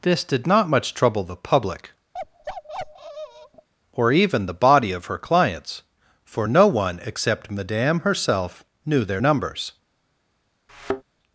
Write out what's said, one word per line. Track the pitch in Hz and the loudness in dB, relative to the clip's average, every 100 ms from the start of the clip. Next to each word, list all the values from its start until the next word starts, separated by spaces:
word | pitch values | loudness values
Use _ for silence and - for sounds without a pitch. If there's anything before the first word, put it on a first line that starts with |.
This | 180 175 | 2 0
did | - 135 160 | 0 -2 2
not | 208 180 | 2 4
much | 131 - | 0 -2
trouble | - 123 104 | 0 2 2
the | 87 | -6
public, | 87 - 143 98 82 - _ _ 740 659 _ - 784 605 640 640 605 622 605 571 480 494 - _ _ _ | -12 0 0 0 -8 -14 _ _ -16 -16 _ -14 -14 -14 -12 -12 -16 -18 -14 -16 -18 -20 -20 _ _ _
or | - 117 | 0 2
even | 151 196 120 92 | 4 2 0 -4
the | |
body | 87 127 143 110 | 2 6 6 4
of | 90 - | -6 -8
her | 90 | -10
clients, | - 170 143 78 - - _ _ _ _ | 0 2 2 -4 -12 -16 _ _ _ _
for | _ - 107 | _ -4 2
no | 147 208 | 4 4
one | 120 92 87 | 4 -2 -4
except | 110 - - 107 - | -10 -4 -2 -2 -4
Madame | 101 92 107 131 165 | -8 -4 -2 0 0
herself | 202 170 - 101 90 - _ _ 151 | -2 -2 0 -2 -2 -10 _ _ -2
knew | 147 | 0
their | 101 98 | 0 0
numbers. | 135 143 87 - - _ _ _ _ _ _ _ _ _ _ - - - _ _ _ | 2 2 -2 -8 -12 _ _ _ _ _ _ _ _ _ _ -20 -10 -10 _ _ _